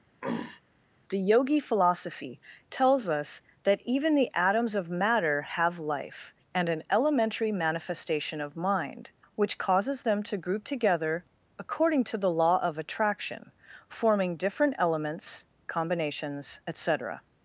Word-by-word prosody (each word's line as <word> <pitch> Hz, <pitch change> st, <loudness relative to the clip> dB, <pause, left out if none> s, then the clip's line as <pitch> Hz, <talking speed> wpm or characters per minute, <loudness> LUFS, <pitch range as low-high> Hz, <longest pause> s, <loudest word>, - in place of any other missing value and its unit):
The 195 Hz, -1 st, -2 dB
Yogi 255 Hz, +9 st, +4 dB
philosophy 180 Hz, -8 st, 0 dB, 0.3 s
tells 260 Hz, -6 st, +3 dB
us 150 Hz, -1 st, -1 dB, 0.2 s
that 200 Hz, 0 st, +3 dB
even 280 Hz, +5 st, +1 dB
the 265 Hz, -4 st, +3 dB
atoms 210 Hz, +5 st, +3 dB
of 190 Hz, -4 st, -2 dB
matter 175 Hz, -6 st, +2 dB
have 170 Hz, +2 st, 0 dB
life 150 Hz, -3 st, -7 dB, 0.2 s
and 180 Hz, -2 st, +1 dB
an 160 Hz, -1 st, -2 dB
elementary 225 Hz, -5 st, +2 dB
manifestation 160 Hz, -3 st, -1 dB
of 145 Hz, 0 st, -7 dB
mind, 190 Hz, +3 st, -3 dB, 0.2 s
which 205 Hz, -1 st, 0 dB
causes 200 Hz, +9 st, +2 dB
them 210 Hz, -3 st, +1 dB
to 205 Hz, -1 st, -4 dB
group 190 Hz, +4 st, -4 dB
together 175 Hz, -, 0 dB, 0.3 s
according 310 Hz, -5 st, +1 dB
to 220 Hz, -, -3 dB
the 190 Hz, -2 st, +1 dB
law 165 Hz, +2 st, +3 dB
of 165 Hz, -3 st, -2 dB
attraction, 210 Hz, +6 st, -3 dB, 0.4 s
forming 195 Hz, -7 st, +1 dB
different 260 Hz, -, +1 dB
elements, 160 Hz, -2 st, 0 dB, 0.2 s
combinations, 150 Hz, -4 st, -3 dB
et -, -, -7 dB
cetera. -, -, 0 dB
190 Hz, 125 wpm, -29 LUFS, 165-225 Hz, 0.4 s, Yogi